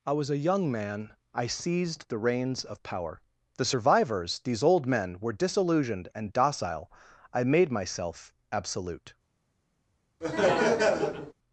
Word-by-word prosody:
"I 140 - -1
was 150 0 -1
a 145 0 -1
young 180 -3 +2
man. 105 -1 -6 0.2
I 120 - -2
seized 175 +5 -3
the 120 - -3
reins 125 +3 -1
of - - -13
power. - - -8 0.4
The - - +2
survivors 85 0 +3
these 120 -4 -3
old 175 -7 +5
men 95 -9 -1
were 115 +3 -4
disillusioned 155 - +1
and 105 -2 -7
docile. - - 0 0.4
I 125 - +1
made 155 +9 +5
myself 90 -7 -5 0.2
absolute. - - -6
125 Hz, 125 wpm, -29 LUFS, 105-155 Hz, 0.4 s, old